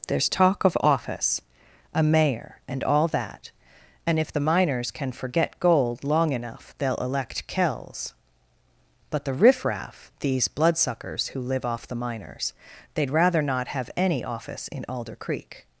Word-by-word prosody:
There's 70 - +2
talk 185 +1 +4
of 190 -3 +5
office 145 -5 +2 0.5
a 160 - +3
mayor 155 -6 +2
and 135 0 -4
all 150 +3 +4
that 150 - -5 0.5
and 165 -1 +2
if 155 - -2
the - - -1
miners 145 -6 +2
can 135 0 -4
forget 130 +6 -2
gold 140 -9 +3
long 155 +2 +2
enough 120 -3 -6
they'll 135 -2 0
elect 130 0 -3
Kells. - - -2 1.0
But 150 -1 -3
the 135 - -1
riffraff, 255 - +3
these 130 -3 +2
bloodsuckers 150 -7 +1
who 135 - -6
live 130 0 -2
off 115 -1 -4
the 125 - -7
miners, 120 -3 -5 0.4
they'd 145 -4 0
rather 165 +1 +4
not 130 -3 -1
have 130 -4 -4
any 175 -7 +1
office 115 -1 -7
in - - -8
Alder 120 -2 -7
Creek." - - -7
140 Hz, 150 wpm, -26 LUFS, 125-160 Hz, 1.0 s, of